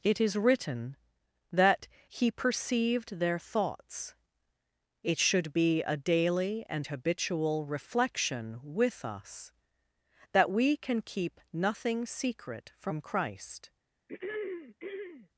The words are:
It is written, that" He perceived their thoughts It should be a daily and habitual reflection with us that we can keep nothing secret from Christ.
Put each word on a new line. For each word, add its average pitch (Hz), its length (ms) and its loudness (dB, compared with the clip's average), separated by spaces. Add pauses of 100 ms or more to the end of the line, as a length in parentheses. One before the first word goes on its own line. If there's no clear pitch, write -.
It 208 160 2
is 208 160 2
written, 147 600 0 (540)
that" 185 360 6 (220)
He 233 220 2
perceived 233 880 0
their 175 200 2
thoughts - 760 -4 (880)
It 165 160 0
should 165 340 2
be 165 300 2
a 151 140 -2
daily 180 720 2
and 147 180 -4
habitual 156 800 -2
reflection 135 1000 -2
with 175 420 -2
us - 480 -10 (800)
that 190 180 6
we 262 260 4
can 233 240 -2
keep - 400 -6 (120)
nothing 226 520 -2
secret - 720 -8
from 156 240 -6
Christ. - 720 -6 (1700)